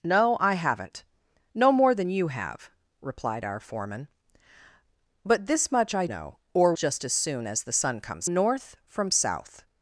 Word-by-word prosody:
"No, 215 +7 +4
I 195 +1 +3
haven't. 170 - -3 0.5
No 255 +4 +6
more 265 -1 +6
than 190 -6 -3
you 185 -2 -1
have," 95 - -9 0.3
replied 115 0 -6
our 100 0 -6
foreman. 110 +5 -10 1.2
"But 215 -1 +2
this 310 +3 +1
much 230 -4 +2
I 185 -3 0
know, - - -10
or 180 -1 +5
just 155 -5 -2
as 130 -2 -3
soon 130 -7 0
as 105 +2 -2
the 120 - -12
sun 125 -4 +1
comes 175 - -5
north 210 +9 0
from 205 -3 -5
south. - - 0
180 Hz, 165 wpm, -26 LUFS, -, 1.2 s, No